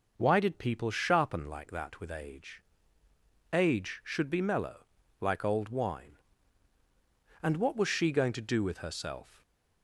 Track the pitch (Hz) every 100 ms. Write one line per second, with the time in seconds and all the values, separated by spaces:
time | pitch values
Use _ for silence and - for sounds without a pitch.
0 | _ - 120 190 196 - 123 113 113 -
1 | - 175 143 87 73 73 73 85 73 -
2 | 82 80 71 67 - - _ _ _ _
3 | _ _ _ _ _ 165 180 113 95 -
4 | - - 143 175 190 170 71 - - _
5 | _ _ 98 92 104 107 104 127 113 71
6 | 69 - _ _ _ _ _ _ _ _
7 | _ _ _ - 160 156 254 247 190 -
8 | 165 143 131 117 107 117 95 85 - -
9 | 80 65 - - _ _ _ _